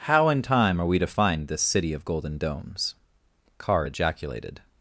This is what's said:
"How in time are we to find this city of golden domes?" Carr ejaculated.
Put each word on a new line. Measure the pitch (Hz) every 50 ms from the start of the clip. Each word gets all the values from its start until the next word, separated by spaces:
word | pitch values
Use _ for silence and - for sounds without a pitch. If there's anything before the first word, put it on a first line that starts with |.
| -
"How | - 151 156 160 160
in | 147 135
time | 123 - 131 127 113 98 90 85
are | 87
we | 87 90
to | 92 90
find | - - - 104 98 82 78 76
this | 71 78 76
city | - - - 101 85 80 76
of | 73 -
golden | - 85 78 73 76 76 73
domes?" | 78 78 73 78 - - 95 - - - - _ _ _ _ _ _ _ _ _ _ _ _
Carr | _ - - 101 85 73
ejaculated. | 73 67 - 87 80 80 - - 73 60 57 60 - - - _ _ _ _